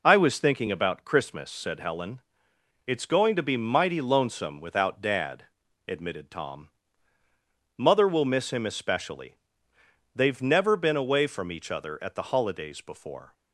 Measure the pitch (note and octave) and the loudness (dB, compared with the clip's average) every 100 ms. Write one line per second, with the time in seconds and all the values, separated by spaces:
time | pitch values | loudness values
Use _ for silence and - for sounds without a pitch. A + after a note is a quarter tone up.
0 | D#3+ G3+ D#3 - D3 C3+ A2+ F#2 F#2+ F2+ | 8 6 6 4 0 2 -2 0 0 -2
1 | - C#3+ - D#2 C#2 - - D2+ E2+ E2+ | 0 0 0 -12 -12 -8 -8 -6 -6 -6
2 | F2 B2+ _ _ _ _ _ _ - B2 | -8 -12 _ _ _ _ _ _ -6 -6
3 | - E3+ A3 F#3 C#3+ B2+ A2+ C3+ F3+ E3+ | 0 2 4 2 0 -2 0 2 2 -2
4 | B2+ C3+ B2 - E2 D2 E2 G2+ F#2+ - | 2 2 2 -4 -8 -8 -2 0 0 0
5 | G#2 G2 D2 C2 - _ _ _ - F2 | -2 -2 -2 -8 -20 _ _ _ -10 -8
6 | E2+ D#2+ D2 F2 D2 C#2+ D#2 _ _ _ | -8 -10 -12 -10 -10 -12 -18 _ _ _
7 | _ _ _ _ _ _ _ - C3+ G#3 | _ _ _ _ _ _ _ 2 4 6
8 | G3+ D#3+ C3+ C3 - B2+ G#2+ - - F2+ | 4 4 2 0 -2 -4 -4 -4 -2 -2
9 | - C#2 C2 _ _ _ _ _ _ _ | -4 -12 -14 _ _ _ _ _ _ _
10 | _ A#2 C3+ B2+ C3 E3 G3+ G#3 D#3+ D3+ | _ 0 0 2 2 2 4 2 2 0
11 | B2+ C#3 D3 - F2+ E2+ - E2 D2+ D#2 | 0 2 0 -2 -8 -8 -8 -8 -6 -10
12 | F#2+ - E2+ C3 G#2+ E2+ D2+ C#2+ - D#2 | -8 -8 -2 0 0 -6 -12 -14 -16 -16
13 | D2+ C2+ - _ _ | -14 -14 -16 _ _